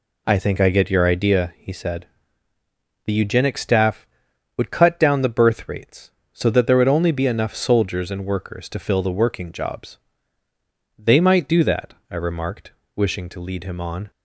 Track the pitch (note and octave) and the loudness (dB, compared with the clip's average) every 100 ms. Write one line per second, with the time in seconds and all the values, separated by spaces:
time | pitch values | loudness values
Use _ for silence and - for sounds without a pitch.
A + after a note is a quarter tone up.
0 | _ _ - G2+ G#2 G2 F#2+ F#2+ F#2+ F#2+ | _ _ -2 0 0 2 2 2 2 2
1 | F2+ F2 G2+ F#2+ F2 _ - F#2+ F#2+ E2+ | 2 2 2 0 0 _ -12 -8 -8 -8
2 | - _ _ _ _ _ _ _ _ _ | -12 _ _ _ _ _ _ _ _ _
3 | - G#2+ G#2+ B2 C3+ - - A2 A2 - | -4 -2 2 2 0 -4 0 2 2 0
4 | _ _ _ _ _ - A#2+ - E3+ E3 | _ _ _ _ _ -6 -6 4 2 4
5 | D3+ C#3 C3 A#2 A#2 A2 - - - - | 2 2 0 4 4 2 -8 -12 -12 -20
6 | - _ _ - A2+ A#2 A#2+ B2+ B2+ D3+ | -20 _ _ -2 2 2 4 2 4 2
7 | F3 C3+ C3+ A2+ A2 - - A#2+ G2 F2+ | 0 0 -2 -2 -4 -6 0 2 2 -4
8 | F2 G2 F#2+ G2 - - - G2+ - F#2+ | -4 -6 -4 -4 -6 -16 -10 -8 -2 0
9 | F#2 F2+ A#2 - F2 - - - - - | 0 0 -2 -2 -12 -8 -8 -8 -16 -20
10 | _ _ _ _ _ _ _ _ _ _ | _ _ _ _ _ _ _ _ _ _
11 | G#2+ C#3 F#3 F#3 D3 E3+ A#2+ E2+ - - | 2 4 4 2 2 0 2 -2 -6 -20
12 | _ F2 E2+ E2+ E2+ - - _ _ - | _ -6 -4 -4 -6 -8 -18 _ _ -2
13 | G2+ - F2 - F2+ F#2 F#2+ F2+ F2 E2+ | -2 -2 -10 -10 -8 -8 -6 -6 -6 -6
14 | G#2 _ | -8 _